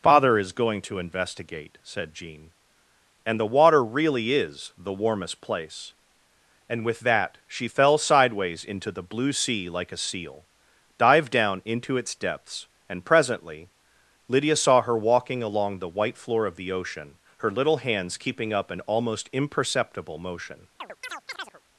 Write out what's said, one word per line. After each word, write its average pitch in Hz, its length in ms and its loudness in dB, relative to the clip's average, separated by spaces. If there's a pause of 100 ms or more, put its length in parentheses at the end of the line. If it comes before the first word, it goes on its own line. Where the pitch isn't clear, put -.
"Father 135 380 6
is 92 120 -4
going 110 300 -2
to - 160 -8
investigate," 85 840 -8
said 80 320 -10
Jean, 80 380 -16 (720)
"and 113 160 -2
the 110 60 2
water 143 400 6
really 127 480 -2
is 82 420 -4
the 92 180 -8
warmest 101 480 -2
place," - 520 -8 (760)
and 117 160 -6
with 113 180 -4
that 113 440 0
she - 220 -8
fell 143 320 4
sideways 113 680 2
into 101 300 -8
the 90 100 -10
blue 123 300 -4
sea 101 360 -4
like 87 220 -6
a 90 60 -10
seal, 78 500 -10 (500)
dived 131 360 6
down 104 320 2
into 120 320 -2
its 117 180 -6
depths, - 520 -8 (200)
and 90 180 -10
presently 90 640 2 (600)
Lydia 147 260 2
saw 131 280 6
her 117 140 0
walking 120 460 2
along 101 360 -2
the 90 100 -8
white 104 280 -2
floor 113 280 -2
of 90 100 -4
the 92 160 -8
ocean, 80 460 -8 (220)
her 107 120 -2
little 135 260 0
hands 104 400 -4
keeping 117 360 -6
up 98 180 -2
an 90 100 -8
almost 110 520 -4
imperceptible 127 840 -4
motion. 85 520 -12 (1080)